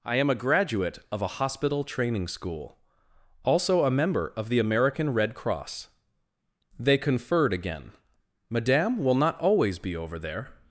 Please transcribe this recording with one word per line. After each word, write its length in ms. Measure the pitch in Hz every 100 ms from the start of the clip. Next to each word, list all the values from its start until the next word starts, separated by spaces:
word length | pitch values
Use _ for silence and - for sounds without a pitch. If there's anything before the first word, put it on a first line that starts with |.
"I 120 | 113
am 140 | 123 143
a 40 |
graduate 600 | 123 123 165 180 110 87 - _
of 100 | 104
a 200 | 95 -
hospital 420 | 135 - 143 143
training 440 | 139 - 120 113 87
school. 500 | - 95 78 69 - _ _ _ _ _ -
Also 420 | - 165 - 180
a 60 | 139
member 420 | 131 175 131 80
of 140 | - 110
the 80 | 120
American 560 | 107 110 131 135 156
Red 220 | 113 110
Cross." 540 | - 120 82 - - - _ _ _ _ _ _ _ _ -
They 180 | 123 139
conferred 560 | 147 123 - 170 135
again. 380 | 92 90 78 57 - _ _ _ _ _
"Madame 480 | 117 113 139 202 247
will 180 | 131
not 240 | 127 156 -
always 380 | 180 208 107 90
be 180 | 95
over 220 | 82 82 82
there." 360 | 80 85 139 - _